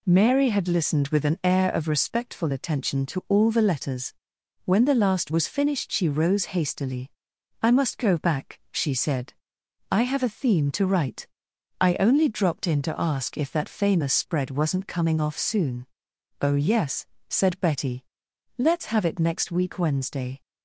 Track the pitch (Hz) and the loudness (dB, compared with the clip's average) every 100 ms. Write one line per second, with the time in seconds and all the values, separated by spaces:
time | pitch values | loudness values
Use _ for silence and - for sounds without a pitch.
0 | - 180 220 269 269 202 180 170 - 147 | 4 4 4 4 2 0 0 0 0 -2
1 | 139 151 147 165 180 185 185 175 156 151 | 0 0 0 0 2 2 2 0 -2 -2
2 | - 233 247 - 156 135 - 143 - 135 | -2 -4 -6 -4 -4 -4 -2 -4 -2 -2
3 | 135 185 - 202 220 226 214 156 - 127 | -2 -6 -2 2 2 2 0 0 -4 -6
4 | - _ _ _ _ _ - 190 262 254 | -8 _ _ _ _ _ 0 2 4 4
5 | 202 185 - 160 - - 285 285 - - | 2 0 0 -2 -2 -2 -2 -2 -6 -2
6 | 165 143 165 196 - 180 151 - 135 127 | 0 2 2 0 -2 -2 -2 -4 -6 -4
7 | 131 _ _ _ _ _ 233 247 262 - | -8 _ _ _ _ _ 2 2 2 0
8 | 226 170 175 139 - - _ - 156 131 | 0 2 2 0 -4 -20 _ -6 -2 -2
9 | - 131 127 _ _ _ _ _ _ 196 | -2 -2 -4 _ _ _ _ _ _ 0
10 | 247 269 247 - 254 175 143 - 190 190 | 0 0 -2 -2 2 2 2 0 0 2
11 | 135 - - _ _ _ _ _ 180 175 | 0 -6 -20 _ _ _ _ _ 0 4
12 | 202 285 311 - 190 - 180 147 151 165 | 2 4 2 2 0 0 0 0 0 -2
13 | 170 139 - - 139 160 - - 202 185 | -2 -2 -4 -4 -2 -2 -4 -2 2 2
14 | 139 - - 156 135 135 151 180 - 175 | 2 -2 -2 -2 -2 -2 0 -2 -4 -2
15 | 165 160 151 - - 220 143 120 123 _ | 0 0 -2 -4 -4 -2 -2 -4 -10 _
16 | _ _ _ _ 143 143 151 233 139 - | _ _ _ _ 0 2 2 0 -2 -6
17 | - - - - 190 180 175 143 131 123 | -12 -20 -8 0 0 2 -2 0 -4 -6
18 | _ _ _ _ _ - 269 339 - 226 | _ _ _ _ _ -2 0 0 0 0
19 | 180 - 165 165 - 175 185 - 165 139 | 0 0 -2 -2 -4 -2 -2 0 0 0
20 | 131 139 127 131 _ _ | -2 -6 -6 -8 _ _